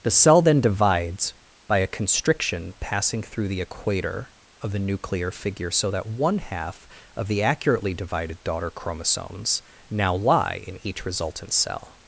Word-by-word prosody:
The - - +1
cell 160 +2 +10
then 155 -4 +6
divides 95 -5 +1 0.3
by 105 - +3
a 95 0 +2
constriction 100 - +1
passing 105 +2 -1
through 110 -1 -5
the 95 -1 -4
equator 95 +1 -5 0.3
of 110 - -5
the 105 - -3
nuclear 100 -2 -3
figure 90 -4 -6
so 100 +2 +3
that 95 0 -4
one 150 - 0
half 90 - -9 0.3
of - - -5
the 105 -1 0
accurately 105 -7 +1
divided 85 -2 -6
daughter 80 +1 -4
chromosomes 85 0 -1 0.3
now 100 -4 +1
lie 95 - +2
in - - -12
each - - -7
resultant 90 -4 -5
cell. - - +1
100 Hz, 155 wpm, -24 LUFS, 90-105 Hz, 0.3 s, cell